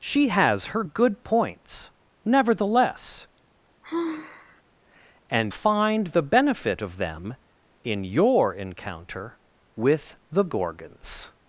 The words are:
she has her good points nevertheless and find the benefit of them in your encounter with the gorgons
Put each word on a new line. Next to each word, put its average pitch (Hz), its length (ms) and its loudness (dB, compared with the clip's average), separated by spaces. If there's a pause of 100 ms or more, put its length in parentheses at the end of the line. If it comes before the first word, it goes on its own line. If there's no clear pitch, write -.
she 285 260 2
has 143 440 4
her 220 100 -2
good 214 420 0
points - 640 -4 (340)
nevertheless 226 1040 2 (2000)
and 113 240 0
find 214 600 0
the 160 140 2
benefit 208 600 2
of 90 140 -8
them 92 400 -6 (480)
in 104 180 -4
your 131 500 2
encounter 95 840 -10 (380)
with 135 400 0 (120)
the 180 140 0
gorgons 87 880 -6 (180)